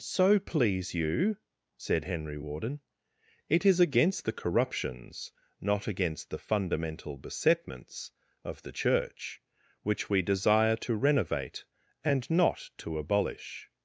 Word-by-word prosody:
"So 195 +2 +4
please 105 - 0
you," 160 - +1 0.4
said - - -1
Henry 80 -5 -4
Warden, 75 - -5 0.7
"it 170 +6 +3
is 185 -2 +6
against 170 +3 +4
the - - 0
corruptions, 60 -2 -2 0.3
not 100 +1 0
against 90 -6 -2
the - - -4
fundamental 80 -7 -2
besetments, 65 -1 -1 0.3
of - - -8
the - - -10
church, - - -1 0.4
which 105 0 -1
we 100 -2 +3
desire 105 +4 +3
to 115 0 -2
renovate, 140 - 0 0.4
and 140 -3 0
not 170 +1 +2
to 80 - -5
abolish." 100 +7 -2
105 Hz, 120 wpm, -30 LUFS, -, 0.7 s, is